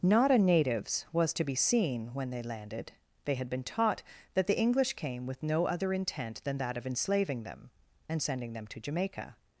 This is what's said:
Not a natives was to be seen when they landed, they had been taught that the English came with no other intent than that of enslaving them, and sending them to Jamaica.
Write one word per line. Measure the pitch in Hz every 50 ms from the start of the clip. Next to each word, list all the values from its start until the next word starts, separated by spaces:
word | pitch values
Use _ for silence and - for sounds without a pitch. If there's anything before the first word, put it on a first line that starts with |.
| -
Not | 180 202 226 254 277
a | 269 226
natives | 190 185 175 165 147 135 117 110 - - - - - - -
was | 170 165 151 -
to | - 156
be | 143 131
seen | - - - 240 240 196 143 123 117 113 120 120
when | 139 135 127
they | 127 123
landed, | 117 117 117 107 104 104 110 113 - - - _ _ _ _ _ _
they | 147 139
had | 123 131 131
been | 131 131 127
taught | - - - 226 220 - - - - - - - _ _
that | 190 180
the | - -
English | - 220 233 240 269 262 - -
came | - - 139 123 123 127
with | 123 131 _ -
no | 156 156 160 175
other | - 175 165 196 190 190
intent | 185 190 - - - 123 113 110 - -
than | 143 139
that | 135 131 123 120
of | 123 117
enslaving | 131 127 - - - 196 202 196 151 135 120 107
them, | 98 64 65 - - _ _ _ _ _ _ _ -
and | 160 156
sending | - - 135 127 123 117 113
them | 113 107
to | 107 - 113
Jamaica. | - 143 151 170 190 190 - - - - - _ _ _ _ _